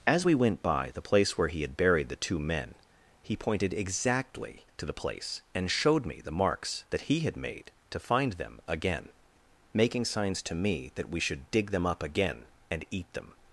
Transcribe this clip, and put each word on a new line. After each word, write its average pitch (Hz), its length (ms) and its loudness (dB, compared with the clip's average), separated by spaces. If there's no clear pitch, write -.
As 170 180 4
we 180 100 6
went 120 300 4
by 69 320 2
the 92 60 -6
place 101 360 4
where 82 120 2
he 80 120 -4
had 69 140 -4
buried 85 340 4
the - 140 -8
two 90 160 -2
men, 76 360 -4
he - 140 -4
pointed 98 380 0
exactly 104 920 -2
to - 80 -6
the 73 80 -4
place, - 480 -6
and 92 160 0
showed 151 360 2
me 73 160 -8
the - 100 -8
marks 85 600 0
that - 120 -2
he 160 180 0
had 147 140 -2
made 127 380 -10
to 98 80 -6
find 120 340 0
them 58 340 -10
again, 85 420 -2
making 117 320 4
signs 98 380 -2
to - 120 -6
me 82 400 -2
that 80 140 -6
we 87 100 -4
should 71 320 -4
dig 107 200 2
them 90 140 0
up 87 160 0
again 78 440 -2
and 82 200 -4
eat 92 220 -8
them. - 200 -12